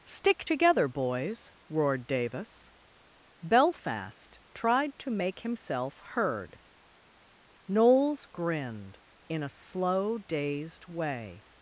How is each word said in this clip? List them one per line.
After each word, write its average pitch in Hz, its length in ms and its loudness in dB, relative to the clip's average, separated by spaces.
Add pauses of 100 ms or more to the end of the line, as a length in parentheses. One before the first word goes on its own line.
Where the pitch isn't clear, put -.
"Stick - 420 0
together, 302 440 4
boys," 131 640 -2 (160)
roared 139 380 2
Davis. 127 640 -4 (720)
Belfast 165 960 2 (160)
tried 262 460 0
to - 100 -6
make 190 300 -2
himself 139 640 -6
heard. 117 580 -4 (1040)
Knowles 254 600 4
grinned 127 720 -6 (280)
in 156 140 -2
a 139 80 -6
slow, 190 720 -2
dazed 147 680 -6
way. 135 600 -6 (160)